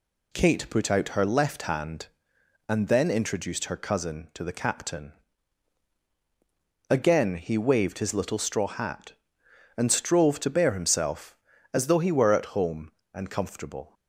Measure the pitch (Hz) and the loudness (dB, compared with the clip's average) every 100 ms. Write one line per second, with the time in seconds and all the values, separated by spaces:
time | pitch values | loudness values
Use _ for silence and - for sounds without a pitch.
0 | _ _ _ - 175 107 - 113 - 101 | _ _ _ 2 2 2 0 -2 2 0
1 | - 101 98 127 147 - - 76 78 80 | 0 0 2 2 0 -4 -6 -4 -6 -10
2 | - _ _ _ _ _ - 110 104 120 | -14 _ _ _ _ _ -4 -2 2 2
3 | 170 110 107 92 87 85 - 90 - 101 | 2 0 -2 -4 -4 -6 -6 -8 -2 -2
4 | 85 78 80 - 85 - 123 - - 78 | -2 -10 -14 -10 -8 -4 -4 -4 -8 -10
5 | 73 _ _ _ _ _ _ _ _ _ | -12 _ _ _ _ _ _ _ _ _
6 | _ _ _ _ _ _ _ _ _ 131 | _ _ _ _ _ _ _ _ _ 2
7 | 170 165 104 87 - 110 117 127 95 - | 4 4 2 -2 -2 0 2 2 2 -2
8 | 107 101 92 107 - 113 101 - 104 - | -2 -2 -2 -4 -2 -2 -4 -4 -8 -8
9 | - _ _ _ _ - _ - 120 - | -16 _ _ _ _ -20 _ -4 0 0
10 | - 175 156 147 139 156 165 95 85 - | 2 4 4 2 -2 2 2 0 0 0
11 | 76 76 - _ _ _ _ 135 131 170 | 0 -4 -12 _ _ _ _ -4 2 2
12 | 180 147 107 104 - 104 87 78 82 _ | 4 4 6 4 2 -2 0 -2 -12 _
13 | _ 95 92 - 92 - 73 71 71 _ | _ -10 -6 -4 -6 -8 -12 -12 -14 _